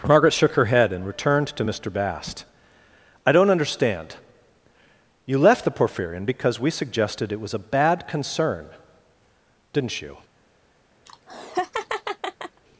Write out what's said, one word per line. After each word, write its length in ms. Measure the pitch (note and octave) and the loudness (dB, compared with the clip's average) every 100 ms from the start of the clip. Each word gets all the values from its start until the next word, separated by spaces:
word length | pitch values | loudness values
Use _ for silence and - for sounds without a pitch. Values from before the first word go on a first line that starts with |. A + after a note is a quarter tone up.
| - | 6
Margaret 260 | D3+ D3+ | 6 6
shook 200 | - D3+ | 4 2
her 120 | - | 4
head 260 | A2 B2 G#2+ | 4 4 4
and 140 | F2+ | 0
returned 440 | F#2 - D3 C#3+ C#3+ | -8 -4 0 2 0
to 140 | - | -2
Mister 280 | G#2+ - G#2+ | -4 -4 -6
Bast. 560 | F#2 G2 D#2+ - - - _ _ _ _ _ _ _ - | -4 -4 -4 -10 -14 -18 _ _ _ _ _ _ _ 4
"I 60 | |
don't 180 | D#3 G3+ | 4 4
understand. 640 | F3+ C#3+ - B2 F2 D#2+ - _ _ _ _ _ _ _ _ _ _ | 2 -2 0 -2 -2 -10 -18 _ _ _ _ _ _ _ _ _ _
You 140 | - C3+ | -4 4
left 260 | E3+ B3 | 6 6
the 60 | - | 0
Porphyrion 560 | - A#2 - F2 F2 G2+ | 0 0 0 -8 -4 -4
because 340 | B2+ B2+ A2+ | 0 -2 0
we 80 | C3+ | -4
suggested 640 | - C#3 A2 G#2 - G#2 | -4 -6 -2 -2 -2 -6
it 80 | G#2+ | -6
was 140 | G#2 | -6
a 40 | A2 | -8
bad 480 | - C3+ D3+ F3 - | -4 0 2 0 -4
concern, 600 | D3+ C3+ - D#3+ F2 D2 - _ _ _ _ _ _ _ _ _ | -6 -6 -2 -2 -4 -10 -20 _ _ _ _ _ _ _ _ _
didn't 300 | D3 B2 - | -4 -4 -10
you?" 160 | D2 C#2 _ _ _ _ _ _ _ _ - - - - - - F4+ A4 - G#4+ - - - _ - _ _ | -14 -18 _ _ _ _ _ _ _ _ -20 -20 -20 -20 -8 -6 -6 -8 -8 -10 -8 -10 -12 _ -18 _ _